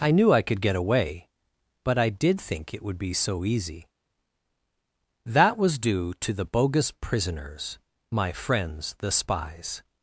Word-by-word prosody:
I 150 - +4
knew 200 +6 +7
I - - +6
could 110 -5 -2
get 100 -3 +2
away, 90 -4 0 0.5
but 125 -1 +1
I 115 -1 +4
did 170 - +1
think 80 0 -7
it - - -8
would 100 -4 -6
be 90 0 -5
so 95 0 0
easy. 85 -7 -3 1.4
That 210 - +5
was 185 -7 +3
due 95 -7 -1
to 115 - -1
the 100 -1 -4
bogus 135 - +1
prisoners, 75 - -5 0.3
my 100 -6 -1
friends, 85 - -3
the - - -4
spies. 80 +2 -1
100 Hz, 155 wpm, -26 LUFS, 85-125 Hz, 1.4 s, knew